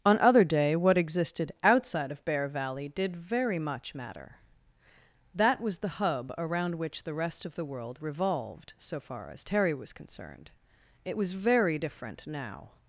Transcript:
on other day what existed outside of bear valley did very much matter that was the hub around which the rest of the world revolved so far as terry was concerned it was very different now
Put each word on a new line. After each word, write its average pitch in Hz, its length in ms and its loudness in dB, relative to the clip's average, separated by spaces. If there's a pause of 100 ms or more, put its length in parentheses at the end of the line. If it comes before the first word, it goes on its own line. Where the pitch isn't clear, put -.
on 214 140 8
other 240 260 8
day 147 320 4
what 180 220 6
existed 165 540 0 (120)
outside 180 480 4
of 143 140 -12
bear 143 220 0
valley 139 420 -6
did 190 260 -4
very 190 440 -2
much 151 340 -6
matter 113 440 -12 (960)
that 214 280 2
was 208 160 -4
the 208 100 -6 (120)
hub 135 400 -2
around 170 360 -2
which 160 280 -6
the 156 100 -6
rest 165 320 -4
of 143 100 -10
the 170 80 -6
world 131 380 -8
revolved 151 760 -4
so - 200 -8
far 107 300 -10
as 73 140 -10
terry 190 320 2
was 131 180 -10
concerned - 560 -16 (560)
it 190 100 -6
was 196 180 -2
very 190 440 2
different 143 500 -8
now 135 440 -10 (180)